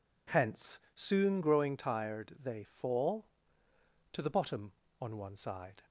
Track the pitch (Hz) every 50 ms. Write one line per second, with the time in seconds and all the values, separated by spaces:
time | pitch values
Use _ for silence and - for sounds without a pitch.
0 | _ _ _ _ _ - - 165 127 107 98 - - - - - _ _ _ -
1 | - - 196 196 196 196 196 190 156 151 151 147 147 143 139 - - 135 117 110
2 | 107 110 110 107 107 - - - 131 131 113 107 101 - - - - 127 123 120
3 | 135 165 208 220 214 _ _ _ _ _ _ _ _ _ _ _ _ _ _ _
4 | _ _ - - 143 151 - 202 147 - 143 107 104 101 _ _ _ _ _ _
5 | 131 113 110 104 101 98 101 98 - 113 95 92 92 95 101 - _ _